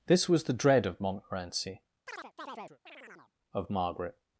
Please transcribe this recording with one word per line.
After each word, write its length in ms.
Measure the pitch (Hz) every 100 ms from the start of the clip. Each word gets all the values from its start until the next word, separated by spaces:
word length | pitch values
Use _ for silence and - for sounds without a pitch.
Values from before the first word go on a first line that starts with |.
| -
This 220 | 165 -
was 160 | 170
the 100 | -
dread 320 | 120 139 135 101
of 120 | 85
Montmorency, 840 | 98 98 _ 95 87 - 95 95 _ _ - 415 269 - 285 233 180 143 339 277 233 170 - _ _
of 160 | 104 92
Margaret. 480 | 98 90 85 87 _ _